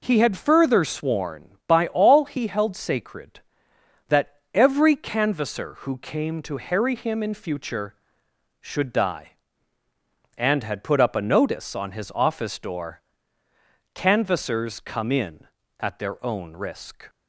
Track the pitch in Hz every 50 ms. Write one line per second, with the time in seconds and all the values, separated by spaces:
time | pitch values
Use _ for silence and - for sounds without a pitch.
0 | - - 254 214 226 240 190 - - 294 311 330 330 262 240 196 156 - - -
1 | - 135 117 101 92 87 80 73 - - - _ _ - 160 165 170 - - 170
2 | 190 233 277 302 285 - - 247 240 196 - 208 214 214 185 - - - 143 123
3 | - - - 85 71 69 _ - _ _ _ _ _ _ _ _ _ _ _ _
4 | _ _ 151 143 - - _ _ _ _ - 190 247 277 269 285 302 311 302 -
5 | - - - 220 214 214 196 151 147 - - - 92 76 - - - 135 131 127
6 | - - - 151 156 160 160 160 151 - 147 123 - - 180 196 233 262 254 -
7 | - 226 220 220 214 214 208 - - 170 147 139 - - 123 107 104 98 _ _
8 | _ _ _ _ _ _ _ _ _ _ _ _ _ - - 143 143 127 - 120
9 | 101 92 85 76 78 - _ _ _ _ _ _ _ _ _ _ _ _ _ _
10 | _ _ _ _ _ _ _ - 117 131 147 143 110 107 107 92 - - 147 135
11 | 127 - - 107 101 104 135 220 - - 104 76 - - - 110 98 95 92 107
12 | 101 - - 110 127 156 - - 117 104 - - - 101 90 87 85 82 82 _
13 | _ _ _ _ _ _ _ _ _ _ _ _ _ _ _ _ _ _ _ -
14 | - 185 202 220 214 180 185 151 - - 120 113 117 117 - - - - - 120
15 | 107 113 135 135 107 85 78 - - _ _ _ _ _ _ _ - 101 - _
16 | 113 98 98 - - 123 110 98 87 82 80 85 101 90 80 - - - - _
17 | - - _ _ _